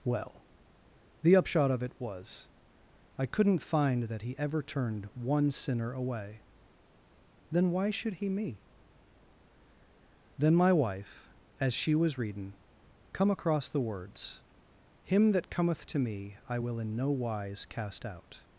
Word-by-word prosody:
"Well, 125 -1 -4 0.8
the 170 +4 +9
upshot 165 -6 +4
of 125 -1 -1
it 125 - -5
was, 100 -7 -9 0.7
I 135 - 0
couldn't 200 - +3
find 140 -6 +1
that 110 -2 -6
He 125 +3 -6
ever 150 +1 -1
turned 110 -7 -4
one 145 +4 +2
sinner 120 -4 -2
away. 115 -5 -6 1.1
Then 175 +2 +4
why 190 +4 +1
should 215 0 -2
He 200 +4 -4
me? 190 - -4 1.7
Then 155 +3 +5
my 180 +2 +7
wife, 100 - -1 0.3
as 130 -3 +1
she 155 - +2
was 155 -4 +2
readin', 100 -4 -6 0.5
come 195 +2 +3
across 160 -7 0
the 145 - 0
words, 100 -5 -6 0.6
'Him 210 +4 +5
that 185 -4 0
cometh 170 -2 0
to 145 - -2
Me 100 -5 -4
I 120 0 -2
will 120 -1 -3
in 110 0 -4
no 135 +4 0
wise 105 -7 -3
cast 105 0 -7
out.' 95 -7 -12
130 Hz, 140 wpm, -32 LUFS, 110-165 Hz, 1.7 s, the